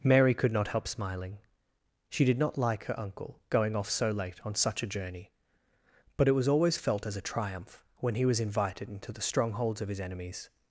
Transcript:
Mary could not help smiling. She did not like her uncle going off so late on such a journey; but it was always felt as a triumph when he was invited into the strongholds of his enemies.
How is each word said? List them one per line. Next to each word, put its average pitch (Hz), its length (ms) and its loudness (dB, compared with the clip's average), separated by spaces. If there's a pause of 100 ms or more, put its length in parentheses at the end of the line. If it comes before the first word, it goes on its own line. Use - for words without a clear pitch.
Mary 131 300 8
could 123 180 2
not 107 180 0
help - 180 -2
smiling. 95 520 -6 (680)
She - 160 2
did 123 120 4
not 147 200 0
like 117 280 0
her - 140 -4
uncle - 400 -10 (100)
going 107 260 2
off 101 140 -2
so 110 220 0
late 95 340 -4
on 107 100 -4
such - 280 -2
a 117 40 -4
journey; 92 440 -8 (880)
but 135 100 4
it 135 60 6
was 131 140 2
always 160 300 4
felt 104 280 -2
as 104 120 -4
a 101 40 -6
triumph 95 640 -6 (140)
when 120 180 -2
he 127 100 2
was 123 140 4
invited 104 500 -2
into 104 220 -10
the 107 100 -10
strongholds 113 600 0
of 101 80 -4
his 98 100 -4
enemies. 90 500 -8 (200)